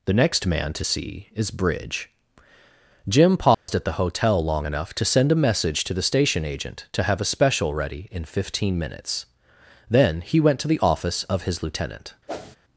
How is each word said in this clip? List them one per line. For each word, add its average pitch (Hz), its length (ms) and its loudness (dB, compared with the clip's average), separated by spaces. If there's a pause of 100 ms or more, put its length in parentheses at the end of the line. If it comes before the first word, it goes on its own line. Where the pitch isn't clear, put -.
The 95 80 2
next 117 340 2
man 80 260 -2
to - 120 -6
see 80 500 -6
is 107 160 -2
Bridge. - 600 -4 (960)
Jim 165 300 6
paused - 360 2
at 92 120 -2
the 82 80 -2
hotel 95 500 0
long 78 240 -2
enough 73 300 -6
to 107 100 -2
send 135 260 4
a 160 60 4
message 107 480 0
to 95 100 -6
the 90 80 -2
station 135 420 0
agent 69 480 -8
to 95 120 -2
have 98 180 0
a 101 40 -2
special 104 500 0
ready 71 340 -6
in 82 160 -6
fifteen 98 540 -2
minutes; - 460 -8 (640)
then 95 320 4
he 160 180 2
went 147 220 4
to 147 60 -6
the 156 120 0
office - 460 0
of 95 180 -2
his 87 180 -4
lieutenant. 73 540 -8 (600)